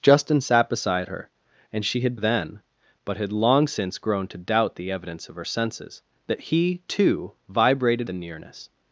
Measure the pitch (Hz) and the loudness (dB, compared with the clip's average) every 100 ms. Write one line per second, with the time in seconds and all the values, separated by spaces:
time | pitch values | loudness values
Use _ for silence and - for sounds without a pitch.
0 | - 143 - 151 - 117 117 117 101 90 | 8 6 6 0 4 2 2 -2 -2 -2
1 | 90 90 - _ _ _ _ 107 101 123 | -4 -10 -12 _ _ _ _ -6 -4 -2
2 | 123 117 107 113 80 98 _ _ _ _ | -2 0 0 0 -2 -12 _ _ _ _
3 | - 98 101 104 113 139 151 - 95 - | -8 -4 -2 2 4 6 4 0 -4 -4
4 | 110 101 95 92 87 110 107 - 92 95 | -2 -2 -4 -10 -2 0 0 -4 -6 -6
5 | 87 82 - 82 85 - 113 - 85 - | -8 -12 -12 -12 -6 -4 -4 -4 -16 -18
6 | _ _ - - - 165 175 180 - - | _ _ -6 -6 0 0 0 -2 -6 2
7 | 190 95 92 _ - 98 117 135 123 120 | 2 2 -6 _ -4 2 2 4 2 0
8 | 120 92 85 82 82 - - _ _ | -2 -6 -8 -10 -14 -20 -20 _ _